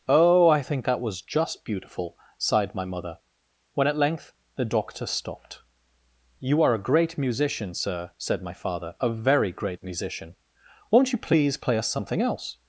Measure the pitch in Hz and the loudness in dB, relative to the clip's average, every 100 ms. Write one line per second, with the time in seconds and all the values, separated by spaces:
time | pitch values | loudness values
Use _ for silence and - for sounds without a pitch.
0 | - 147 170 180 170 151 131 139 123 113 | 4 4 6 6 6 4 0 -2 0 0
1 | 113 95 - 151 160 - - 98 - - | -2 -6 -2 -2 -2 -6 -6 -6 -6 -8
2 | 87 _ _ _ - 107 101 95 92 90 | -8 _ _ _ 0 0 0 -4 -6 -6
3 | 87 80 _ _ _ _ _ - 139 151 | -8 -12 _ _ _ _ _ 0 0 2
4 | 147 165 - _ _ - 113 113 - - | 0 -2 -12 _ _ -6 -2 -2 -2 -10
5 | 117 - - 82 _ - _ _ _ _ | -8 -8 -8 -12 _ -20 _ _ _ _
6 | _ _ _ _ 131 151 147 113 101 151 | _ _ _ _ 0 4 4 4 2 2
7 | 165 - 127 113 143 - 98 87 101 87 | 2 0 -2 0 -2 -2 -6 -4 -4 -4
8 | 87 _ - 98 90 87 98 87 85 - | -8 _ -4 -4 -4 -6 -4 -4 -6 -4
9 | 120 113 117 143 101 87 101 90 92 87 | -2 0 2 2 0 -2 -6 -6 -8 -6
10 | 92 - 82 - _ _ _ _ _ 233 | -6 -8 -14 -18 _ _ _ _ _ 4
11 | 262 226 - 160 143 - - 110 - 113 | 4 -2 2 2 2 0 -2 0 -2 -6
12 | 101 135 131 113 - - | -4 -2 -2 -4 -10 -14